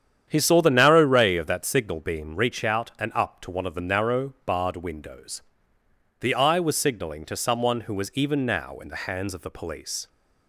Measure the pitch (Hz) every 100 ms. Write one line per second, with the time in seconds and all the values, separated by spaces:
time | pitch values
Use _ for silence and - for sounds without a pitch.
0 | _ _ _ 151 - 170 160 123 139 165
1 | 147 127 107 87 80 90 - 139 104 80
2 | 87 80 76 80 120 - 113 110 117 -
3 | 110 117 107 _ - 90 92 87 90 98
4 | 113 123 139 _ - 90 90 90 85 76
5 | 73 64 64 - _ _ _ _ _ _
6 | _ _ 120 120 143 180 165 - 151 104
7 | 85 76 78 104 - 120 120 120 110 98
8 | 98 131 143 147 127 92 65 67 - 87
9 | - 92 98 90 - - 85 73 - -
10 | - _ _ _